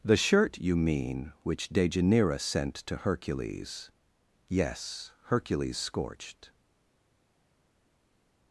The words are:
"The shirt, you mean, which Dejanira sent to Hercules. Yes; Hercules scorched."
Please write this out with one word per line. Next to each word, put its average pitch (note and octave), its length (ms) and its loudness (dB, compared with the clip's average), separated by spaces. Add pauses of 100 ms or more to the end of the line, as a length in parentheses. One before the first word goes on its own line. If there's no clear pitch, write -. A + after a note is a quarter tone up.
"The G#2 140 6
shirt, - 400 4
you F2+ 180 2
mean, C#2+ 560 0 (120)
which - 260 -4
Dejanira F2+ 720 4
sent C#2+ 320 -2 (140)
to - 100 -6
Hercules. B1 920 -6 (580)
Yes; - 640 -4 (140)
Hercules C#2+ 520 -2
scorched." - 760 -8 (2000)